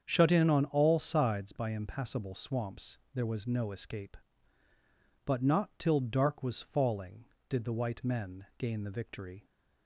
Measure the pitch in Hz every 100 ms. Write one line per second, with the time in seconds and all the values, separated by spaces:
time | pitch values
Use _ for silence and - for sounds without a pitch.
0 | - - 165 170 160 143 143 143 156 165
1 | - 156 123 104 98 - 113 110 104 -
2 | 127 123 101 95 - 131 101 98 - -
3 | _ 127 113 110 110 123 110 98 - 110
4 | 98 - _ _ _ _ _ _ _ _
5 | _ _ - 127 131 170 208 _ 165 147
6 | 123 131 143 - 127 113 - 147 127 104
7 | 92 101 - _ _ 131 113 113 120 117
8 | 123 120 95 92 98 _ 120 110 104 101
9 | 113 - 95 92 _ _ _ _